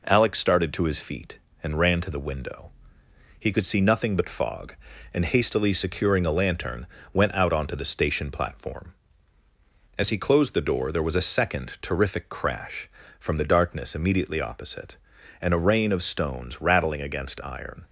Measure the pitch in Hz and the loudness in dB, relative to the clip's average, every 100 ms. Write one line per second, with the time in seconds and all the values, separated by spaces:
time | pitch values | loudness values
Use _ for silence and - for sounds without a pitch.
0 | - 101 110 - - 90 82 69 82 76 | 4 6 6 4 4 2 2 0 -2 -2
1 | - 69 - - _ _ 80 76 87 87 | -6 -12 -12 -20 _ _ -6 2 2 2
2 | 87 73 71 67 64 - - - - - | -2 -6 -6 -8 -10 -14 -18 -20 -20 -20
3 | _ _ - - 110 101 95 101 98 110 | _ _ -20 -6 -2 0 2 2 4 2
4 | 113 98 - - 57 50 - - - - | 0 -2 -4 -4 -4 -4 -14 -18 -20 -20
5 | - - 85 127 117 110 104 92 90 - | -8 -4 0 2 2 2 2 2 0 0
6 | 101 95 87 80 95 85 60 58 67 - | 2 2 2 0 0 -2 -6 -10 -14 -18
7 | - 92 101 95 90 80 76 71 71 - | -4 2 2 4 2 2 -2 -4 -2 0
8 | 76 - 71 - 55 - - - - _ | 0 0 -6 -6 -6 -6 -12 -12 -14 _
9 | _ _ _ _ _ _ _ _ _ - | _ _ _ _ _ _ _ _ _ 0
10 | - 104 - 143 143 90 76 65 65 82 | 0 2 4 4 4 0 -2 -2 -2 -2
11 | 80 87 - - 110 71 60 - - 87 | 0 2 4 4 2 -4 -8 -10 -4 0
12 | 101 90 - - 76 57 - - - - | 0 0 -8 -6 -4 -4 -10 -14 -14 -20
13 | - - - 80 - 87 87 78 62 - | -20 -10 -4 -2 2 2 2 -2 -4 0
14 | 90 95 80 82 58 - - - - - | 0 0 -2 -4 -6 -6 -6 -8 -10 -20
15 | _ - - - 90 85 87 110 110 92 | _ -20 -20 -6 -2 2 2 2 2 2
16 | - - 76 64 60 - 80 90 80 73 | 2 2 -2 -6 -10 -2 4 4 4 -4
17 | 73 73 69 - 69 62 - - - | -6 -6 -8 -8 -10 -12 -12 -16 -20